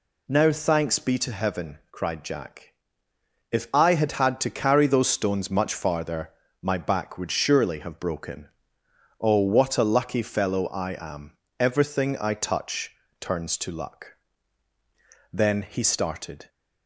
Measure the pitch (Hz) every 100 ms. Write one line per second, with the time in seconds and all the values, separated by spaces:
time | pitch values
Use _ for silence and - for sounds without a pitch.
0 | _ _ - 143 156 151 - 151 147 -
1 | - 127 - 98 107 90 80 73 _ -
2 | 87 82 73 76 67 - - _ _ _
3 | _ _ _ _ _ 117 - 139 170 170
4 | 147 - 131 127 120 - 139 143 147 131
5 | 127 - 104 101 92 95 107 - 98 85
6 | 82 80 80 _ _ _ 92 92 82 95
7 | - - 87 - - 143 101 78 85 80
8 | 87 76 - 73 73 _ _ _ _ _
9 | _ _ 110 104 98 110 131 - 107 113
10 | 123 123 110 - 98 95 92 95 92 92
11 | 80 73 73 _ _ _ 127 135 143 -
12 | 135 135 107 107 - 87 - - - _
13 | _ _ - 87 82 - - 80 73 _
14 | - _ _ _ _ _ _ _ _ _
15 | _ _ _ 95 107 101 98 - 113 -
16 | 90 80 - 71 - _ _ _